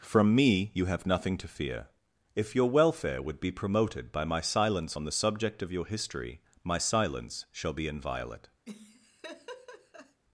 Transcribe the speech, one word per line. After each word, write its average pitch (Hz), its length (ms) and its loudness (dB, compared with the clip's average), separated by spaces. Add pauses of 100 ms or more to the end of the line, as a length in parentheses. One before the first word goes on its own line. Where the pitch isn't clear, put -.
"From 107 340 6
me 110 380 4
you 90 120 2
have 92 200 -2
nothing 92 320 2
to - 100 -10
fear. 60 420 -8 (460)
If 107 200 -2
your 123 140 4
welfare 131 520 2
would 73 200 -8
be 90 120 -2
promoted 101 600 -2
by 76 120 -2
my 82 160 -2
silence 98 560 0
on 76 120 -6
the 73 60 -4
subject 107 520 -2
of 87 80 -6
your 87 140 -2
history, 65 560 -8 (220)
my 87 140 -2
silence 71 760 -2
shall 82 220 -6
be 78 140 -4
inviolate. 64 600 -8 (1800)